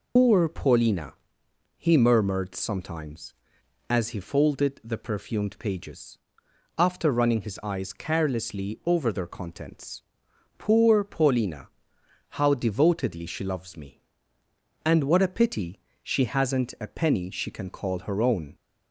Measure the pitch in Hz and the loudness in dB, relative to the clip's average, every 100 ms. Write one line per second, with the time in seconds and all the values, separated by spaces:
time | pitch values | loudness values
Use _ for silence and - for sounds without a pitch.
0 | _ 247 254 196 165 - 139 120 117 92 | _ 4 6 4 2 0 2 4 4 0
1 | 73 _ _ _ _ _ _ _ 170 160 | -6 _ _ _ _ _ _ _ 2 4
2 | 117 120 98 95 92 - - 95 - 82 | 6 4 2 -2 -4 -8 -6 -6 -6 -10
3 | 78 76 - _ _ _ _ _ _ 120 | -10 -14 -18 _ _ _ _ _ _ -2
4 | 110 104 - 139 151 139 143 143 113 113 | -2 -8 -2 2 2 2 -2 -2 -8 -8
5 | - 104 - 107 101 - 110 95 - - | -4 -6 -2 -2 -2 -4 -6 -4 -8 -16
6 | - - _ _ _ _ _ - 180 180 | -18 -20 _ _ _ _ _ 0 0 2
7 | 160 120 117 113 101 - 104 95 95 - | 0 2 2 2 -2 -8 -6 -6 -6 -10
8 | - 160 156 120 - 98 98 - - 175 | -4 0 0 -2 -4 -6 -6 -4 -2 0
9 | 131 101 87 - 90 - 76 - - - | 0 -2 -6 -8 -10 -10 -14 -12 -16 -16
10 | _ _ _ _ _ _ - 226 226 214 | _ _ _ _ _ _ 2 4 6 4
11 | 196 - 151 120 101 73 67 _ _ _ | 0 2 4 4 0 -4 -14 _ _ _
12 | _ _ _ - 147 135 117 104 165 165 | _ _ _ 0 0 2 0 2 2 2
13 | 113 85 85 - 95 92 87 - 71 _ | -2 -4 -10 -6 -4 -6 -8 -16 -16 _
14 | _ _ _ _ _ _ _ _ 156 165 | _ _ _ _ _ _ _ _ 2 2
15 | 139 180 185 - 233 - 87 95 _ _ | 4 2 2 2 0 0 -6 -10 _ _
16 | - - 123 139 131 131 123 - 107 - | -6 -2 0 0 0 0 -2 -6 -12 -2
17 | 160 110 90 - - - 95 - 98 90 | 0 0 -2 -8 -8 -8 -10 -6 -4 -4
18 | - 101 123 98 73 - _ _ _ | -4 0 0 0 -4 -14 _ _ _